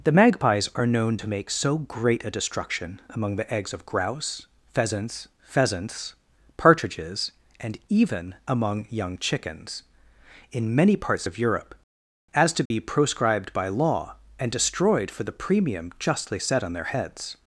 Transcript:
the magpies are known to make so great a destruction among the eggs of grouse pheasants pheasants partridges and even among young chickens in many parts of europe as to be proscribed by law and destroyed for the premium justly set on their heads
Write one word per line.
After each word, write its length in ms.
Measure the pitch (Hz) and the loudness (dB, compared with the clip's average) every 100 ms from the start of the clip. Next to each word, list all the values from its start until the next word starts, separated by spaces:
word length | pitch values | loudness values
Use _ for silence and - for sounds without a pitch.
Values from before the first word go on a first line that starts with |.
the 80 | 160 | 6
magpies 560 | 160 233 196 131 104 - | 8 8 6 4 4 0
are 140 | - 120 | 0 2
known 320 | 120 113 110 | 2 2 0
to 100 | 107 | -2
make 220 | 101 101 | -4 -4
so 300 | - 143 156 | -2 -2 -2
great 440 | 143 120 120 117 | -4 0 2 2
a 80 | 110 | -2
destruction 720 | 101 - - 85 - 87 95 - | -6 -4 -6 -6 -8 -8 -12 -10
among 260 | 117 104 101 | -6 -4 -4
the 160 | 110 | -2
eggs 200 | 110 98 | -4 -4
of 120 | 90 - | -12 -6
grouse 640 | 101 92 135 - - - _ _ | -2 -2 -4 -8 -10 -16 _ _
pheasants 540 | - 113 104 113 - - _ | -2 -2 -2 -6 -10 -16 _
pheasants 680 | _ 139 123 95 104 - - - _ _ _ - | _ 2 2 0 -8 -10 -14 -16 _ _ _ 4
partridges 760 | 160 160 98 - 80 101 - _ _ _ | 6 6 2 -8 -8 -6 -8 _ _ _
and 180 | 113 107 _ | -8 -8 _
even 460 | 208 233 95 87 - - | 2 2 0 -6 -12 -2
among 380 | 123 107 104 107 | 0 0 -2 -4
young 280 | 107 92 90 | -6 -4 -4
chickens 640 | - 143 - 82 - - _ _ _ _ - - _ | -4 -4 -6 -12 -14 -16 _ _ _ _ -20 -20 _
in 240 | 123 113 123 | -4 0 4
many 200 | 190 190 | 6 4
parts 320 | - 101 | 0 -2
of 140 | 95 95 | -2 -2
europe 340 | 117 92 - - _ _ _ _ _ | 0 0 -4 -20 _ _ _ _ _
as 160 | 147 160 | 2 2
to 120 | - | 2
be 180 | 135 110 | -2 -2
proscribed 760 | - - 147 - 117 107 92 | 0 0 0 2 0 0 -2
by 140 | - 92 | -4 -2
law 480 | 101 160 101 73 - - - | 0 0 0 -4 -16 -20 -6
and 100 | 123 | -4
destroyed 600 | 113 - - 190 165 95 | -2 -4 0 2 2 -2
for 100 | - | -6
the 100 | 104 | -8
premium 600 | - - 208 170 90 85 - | -8 0 2 2 -2 -8 -6
justly 420 | - 143 - 95 | -2 -2 -4 -6
set 240 | - 131 | 0 0
on 100 | 92 | 0
their 180 | 85 80 | -6 -4
heads 460 | 135 82 - - - _ | -4 -6 -8 -14 -14 _